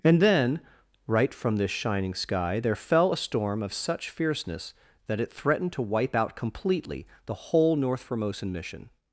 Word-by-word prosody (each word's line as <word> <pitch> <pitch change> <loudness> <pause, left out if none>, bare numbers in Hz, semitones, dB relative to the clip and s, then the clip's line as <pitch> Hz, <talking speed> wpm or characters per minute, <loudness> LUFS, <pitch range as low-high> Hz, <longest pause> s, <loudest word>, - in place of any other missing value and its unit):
And 165 +2 +7
then, 165 -8 +5 0.5
right 110 +5 +3
from 115 -4 -1
this 100 -1 0
shining 100 -5 -1
sky, 90 +1 -1
there 115 -2 +1
fell 165 - +4
a - - 0
storm 105 -7 -2
of 100 0 -6
such 170 - -3
fierceness 150 - -3 0.3
that 110 +1 -2
it 115 - -3
threatened 175 +5 0
to - - -4
wipe 115 +3 -1
out 110 -2 +1
completely 115 - -3 0.2
the - - -9
whole 160 -1 +5
north 130 -2 0
Formosan 105 -6 -4
mission. 85 -2 -10
120 Hz, 170 wpm, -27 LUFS, 100-155 Hz, 0.5 s, And